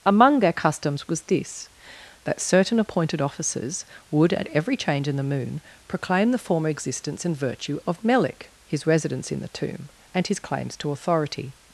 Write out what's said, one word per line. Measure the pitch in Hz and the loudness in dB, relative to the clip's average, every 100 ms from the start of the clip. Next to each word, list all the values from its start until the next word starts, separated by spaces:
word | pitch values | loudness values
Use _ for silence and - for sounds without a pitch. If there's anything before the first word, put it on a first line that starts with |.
Among | 196 202 262 285 | 4 8 8 8
their | 185 | 4
customs | - 160 - 151 143 - | 4 0 0 -2 -4 -4
was | 165 | -6
this: | - - - - - - - - - - | 0 -2 -2 -14 -16 -20 -20 -20 -20 -10
that | - - | -6 -4
certain | - 185 190 226 | 4 4 4 2
appointed | 208 185 160 160 | 2 0 0 0
officers | 139 - 160 - 123 175 - - - | -2 -2 -6 -4 -6 -8 -12 -20 -2
would | 151 170 | 4 4
at | 180 - | 2 0
every | 147 170 269 | -2 0 -2
change | - 143 139 | 0 0 0
in | 139 | -2
the | |
moon | 139 139 120 139 - - - | -2 -2 -4 -8 -12 -20 -8
proclaim | 180 - 185 220 | -8 0 2 2
the | 254 | 0
former | - 170 156 | 0 0 0
existence | 147 139 - - 160 175 | -2 -6 -6 -8 -4 -4
and | 147 | -2
virtue | 135 120 - 143 - | -4 -4 -6 -4 -4
of | 170 | -2
Melek, | 220 254 143 - - - - | 2 2 2 -4 -20 -20 -6
his | 147 156 | -2 2
residence | 160 151 131 - | 2 2 -6 -4
in | 139 | -6
the | 135 | -6
tomb, | - - - 143 - - | -6 -8 -8 -14 -20 -4
and | 185 175 | -2 -2
his | 202 | -4
claims | - 139 123 - | -4 -6 -6 -6
to | 151 | -6
authority. | 143 - 165 147 - 131 - _ | -4 0 0 0 -6 -10 -14 _